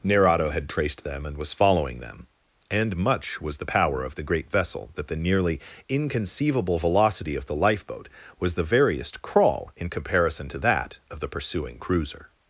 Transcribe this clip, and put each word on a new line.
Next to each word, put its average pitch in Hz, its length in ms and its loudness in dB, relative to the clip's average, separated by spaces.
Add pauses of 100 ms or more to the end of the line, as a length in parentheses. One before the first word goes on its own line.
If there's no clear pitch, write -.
Nerado 90 480 6
had 73 160 -4
traced - 360 -2
them 71 220 -6
and 71 120 -8
was - 160 -4
following 76 480 2
them, 55 280 -16 (440)
and 104 240 0
much 98 460 0
was 76 160 -4
the - 80 -8
power 73 400 2
of 65 120 -8
the 76 80 -8
great 80 280 -2
vessel 60 420 -2
that - 140 -8
the 80 80 -4
nearly 87 440 2 (280)
inconceivable 131 880 0
velocity 87 580 2
of 67 100 -6
the 76 100 -6
lifeboat 104 540 -2 (300)
was 90 160 0
the 87 80 0
veriest 95 580 0
crawl - 540 2
in 85 140 -8
comparison 82 580 0
to 71 100 -8
that 71 420 -2 (100)
of - 100 -14
the 73 80 -6
pursuing 67 500 -6
cruiser. - 520 -2 (200)